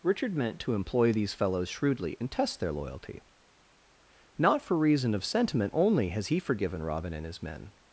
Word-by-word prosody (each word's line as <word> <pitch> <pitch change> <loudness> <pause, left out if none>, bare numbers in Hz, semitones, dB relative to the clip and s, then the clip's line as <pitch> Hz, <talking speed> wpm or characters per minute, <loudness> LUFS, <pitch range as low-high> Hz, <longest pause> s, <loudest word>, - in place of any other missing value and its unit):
Richard 195 +4 0
meant 120 -7 -2
to 125 - -2
employ 115 +4 +3
these 105 -3 -1
fellows 95 -3 -1
shrewdly 140 +2 -1
and 120 +3 -5
test 270 0 -1
their - - -2
loyalty. - - -9 1.2
Not 295 - +5
for 185 -10 0
reason 150 -7 +3
of 100 -3 -3
sentiment 160 - +1
only 170 - +4
has 100 +3 -4
he 160 - +1
forgiven 100 - -3
Robin 80 +2 -5
and 80 0 -8
his 80 - -11
men. - - -11
120 Hz, 180 wpm, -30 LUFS, -, 1.2 s, Not